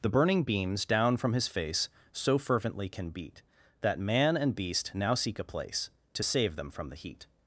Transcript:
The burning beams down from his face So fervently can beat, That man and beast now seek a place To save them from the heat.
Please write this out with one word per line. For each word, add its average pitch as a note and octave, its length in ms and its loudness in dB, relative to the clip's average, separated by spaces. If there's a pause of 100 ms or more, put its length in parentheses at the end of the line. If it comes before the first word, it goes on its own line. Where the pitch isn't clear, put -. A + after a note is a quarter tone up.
The A2 80 2
burning E3 340 4
beams G2+ 420 0
down A#2 320 4
from B2+ 160 0
his B2 140 0
face - 420 -2 (220)
So - 260 2
fervently A2+ 520 0
can F2+ 200 -6
beat, D#2+ 320 -12 (400)
That G2+ 180 2
man B2 380 2
and C#3 180 2
beast F2+ 380 -4
now G2+ 220 2
seek - 240 -4
a - 60 -6
place - 460 -6 (240)
To - 80 -2
save G#2+ 340 2
them C#2+ 140 -6
from D2+ 200 -8
the C2 60 -12
heat. - 320 -14 (200)